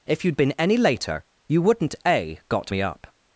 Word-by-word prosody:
If 155 +4 -2
you'd 175 - 0
been 145 -1 +3
any 180 +8 +3
later 240 -3 +1 0.2
you 160 +4 +3
wouldn't 180 - +2
'a 80 0 +1
got - - -3
me 95 0 -2
up." 95 - -6
155 Hz, 195 wpm, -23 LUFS, 135-185 Hz, 0.2 s, been